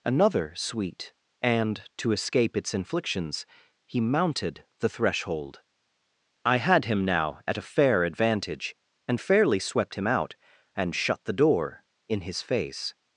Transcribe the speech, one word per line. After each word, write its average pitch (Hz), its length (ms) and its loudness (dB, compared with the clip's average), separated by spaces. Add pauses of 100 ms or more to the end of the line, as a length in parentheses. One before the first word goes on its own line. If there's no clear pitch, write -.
Another 120 520 2
sweet, - 580 -6 (280)
and, 113 420 0 (140)
to 117 140 0
escape 113 460 0
its - 160 -4
inflictions, 92 720 -4 (400)
he 123 160 -2
mounted 135 640 -2 (140)
the 113 100 0
threshold. 82 720 -2 (800)
I 123 140 4
had 147 280 4
him 104 200 2
now 80 420 0
at 92 100 -2
a 110 40 -8
fair 123 420 2
advantage, 95 720 -2 (320)
and 120 140 0
fairly 190 400 4
swept - 380 -2
him 98 100 -2
out, 110 300 0 (400)
and 90 180 -2
shut - 300 -2
the - 80 -4
door 95 520 2 (240)
in 110 120 0
his 87 220 -8
face. 90 520 -4 (220)